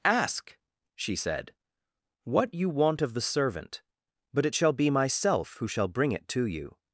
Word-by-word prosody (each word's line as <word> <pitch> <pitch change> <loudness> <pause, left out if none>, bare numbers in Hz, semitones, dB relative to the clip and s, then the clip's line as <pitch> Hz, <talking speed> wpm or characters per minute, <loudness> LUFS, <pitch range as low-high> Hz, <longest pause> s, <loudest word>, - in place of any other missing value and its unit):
"Ask," - - +2 0.4
she - - -3
said, - - -4 0.7
"what 250 - +1
you 180 +1 0
want 155 +1 +2
of 130 -6 -1
the 120 - -3
servant, 135 0 -2 0.5
but 145 +1 +3
it 150 - -2
shall 160 -2 +5
be 145 +1 +2
myself 135 +8 +1
who 115 - -4
shall 100 -1 -1
bring 135 +9 +1
it - - -5
to 125 -2 0
you." 80 -8 -7
140 Hz, 175 wpm, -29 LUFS, 120-155 Hz, 0.7 s, shall